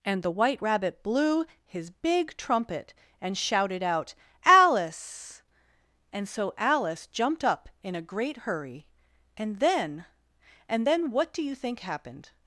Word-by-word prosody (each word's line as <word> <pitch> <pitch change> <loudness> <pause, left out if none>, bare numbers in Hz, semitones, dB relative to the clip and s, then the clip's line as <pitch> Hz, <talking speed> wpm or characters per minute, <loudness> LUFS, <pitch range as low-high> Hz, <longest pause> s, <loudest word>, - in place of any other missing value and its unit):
And 195 -2 -2
the 175 - 0
White 230 +8 +1
Rabbit 210 -4 -1
blew 305 +9 +1 0.2
his 170 -2 -10
big 330 - -1
trumpet, 235 -3 -2 0.3
and 190 +1 -5
shouted 195 -2 0
out" 170 -3 -2 0.3
Alice!" 345 - +6 0.7
And 200 0 -6
so 205 -1 -4
Alice 225 - 0
jumped 265 +8 -2
up - - 0
in 185 -2 -7
a 170 - -6
great 230 - -5
hurry. 150 - -7 0.5
And 215 -2 -6
then 180 - +1 0.6
And 225 +2 -1
then 320 -1 +2
what 300 +5 0
do 335 - -4
you 280 -2 -5
think 245 -2 -7
happened 150 -6 -10
215 Hz, 145 wpm, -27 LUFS, 180-280 Hz, 0.7 s, Alice